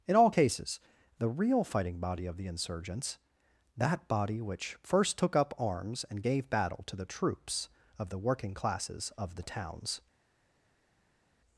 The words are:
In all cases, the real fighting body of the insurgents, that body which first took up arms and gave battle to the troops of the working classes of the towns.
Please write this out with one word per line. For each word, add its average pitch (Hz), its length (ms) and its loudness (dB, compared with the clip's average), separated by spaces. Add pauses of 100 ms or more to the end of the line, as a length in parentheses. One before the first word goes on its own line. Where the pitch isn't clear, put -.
In 180 80 4
all 226 160 10
cases, - 500 4 (400)
the 117 100 2
real 214 340 2
fighting 90 360 0
body 90 260 -2
of 87 120 -6
the 95 100 -6
insurgents, 90 680 -6 (580)
that 131 320 0
body 107 340 0
which 98 420 -6
first - 340 2
took 180 180 2
up 143 220 4
arms 101 520 -2
and 104 140 -6
gave 131 280 0
battle 95 380 0
to - 80 -10
the 92 100 -6
troops - 640 -2 (280)
of 98 120 -4
the 95 100 -6
working 107 340 0
classes - 640 -4
of 95 180 -6
the - 80 -8
towns. 80 580 -8 (1600)